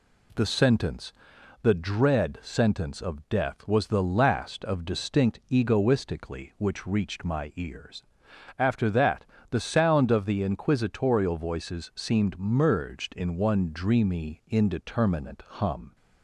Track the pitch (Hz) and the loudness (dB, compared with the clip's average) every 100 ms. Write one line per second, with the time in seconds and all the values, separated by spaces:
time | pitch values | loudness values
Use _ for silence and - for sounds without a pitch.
0 | _ _ _ - 107 - 131 110 82 64 | _ _ _ -4 -2 2 4 4 2 -6
1 | - _ - - - - 120 90 87 104 | -16 _ -20 -20 -20 0 2 2 0 2
2 | 139 131 82 - - - 113 107 76 - | 4 4 0 -4 -6 2 2 2 -4 -6
3 | 95 76 - 107 71 - - 107 - 104 | -8 -8 -4 -2 -2 -6 0 0 2 0
4 | 92 95 135 76 - - - 95 85 85 | 2 4 2 2 -6 -12 -6 -6 -4 -6
5 | - 147 120 - _ 127 117 110 104 135 | -2 2 2 0 _ 0 2 2 4 0
6 | - 80 - 67 67 _ 101 - 90 104 | -2 -10 -8 -12 -14 _ -4 -4 -2 -2
7 | 92 - 90 78 73 90 85 - - - | -2 -6 -4 -4 -6 -8 -8 -8 -16 -20
8 | _ _ _ - - - 131 - 113 107 | _ _ _ -20 -20 -2 -2 0 0 2
9 | 135 73 - - _ 117 - 160 165 156 | 2 0 -12 -20 _ -6 0 2 4 4
10 | 120 113 98 101 98 98 - 139 107 - | 4 2 2 0 0 -2 0 0 -2 -2
11 | 135 117 92 82 85 82 - 87 - - | 0 2 2 -2 -4 -6 -6 -10 -10 -14
12 | - 113 101 87 101 123 156 95 - 65 | 0 2 2 0 -2 2 2 2 -2 -10
13 | - - 90 85 107 101 90 78 95 117 | -12 -6 -4 0 0 0 -2 -2 0 2
14 | 101 87 78 78 _ 110 104 87 - - | 2 0 -6 -10 _ 0 2 0 -6 0
15 | 110 80 65 - - - 98 76 78 _ | 2 0 -4 -14 -18 -4 -4 -4 -12 _
16 | _ _ | _ _